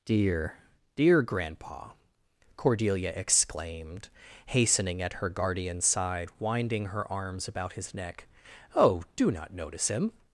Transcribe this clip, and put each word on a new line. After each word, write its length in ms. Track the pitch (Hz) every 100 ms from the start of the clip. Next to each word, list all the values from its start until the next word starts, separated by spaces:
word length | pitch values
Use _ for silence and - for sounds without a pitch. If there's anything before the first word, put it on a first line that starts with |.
"Dear, 520 | - 110 98 85 80 - _ _ _
dear 260 | - 160 170
grandpa!" 680 | 120 95 80 80 - 78 - - _ _ _ _ _ -
Cordelia 560 | 135 110 107 98 90
exclaimed, 920 | 92 95 - - 80 82 82 80 87 - - - - -
hastening 540 | 127 113 - 92 90
at 120 | 90
her 160 | - 98
guardian's 560 | 90 92 92 90 87
side 440 | - - 92 90 85 -
winding 480 | 107 120 120 110 101
her 240 | 104 104
arms 360 | 95 95 95 -
about 260 | 95 92
his 200 | - 90
neck. 340 | 104 87 - - - - - -
"Oh, 280 | - 147 87 -
do 160 | - 233
not 220 | 87 80
notice 360 | 90 76 80 -
him. 240 | 110 214 - _